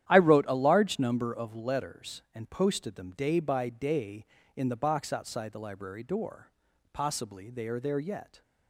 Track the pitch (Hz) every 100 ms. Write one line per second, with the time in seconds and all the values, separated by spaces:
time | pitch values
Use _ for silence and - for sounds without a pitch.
0 | - 185 160 147 143 131 139 185 208 -
1 | 123 120 117 113 113 113 117 135 87 -
2 | - - _ 110 113 - 196 - 117 98
3 | 92 92 139 170 147 135 123 113 139 160
4 | 101 104 - _ _ - 131 117 151 151
5 | - 123 - 120 110 107 107 95 95 101
6 | 123 196 202 - - _ _ _ _ -
7 | 143 - 110 98 104 123 113 120 139 143
8 | 160 190 - - _ _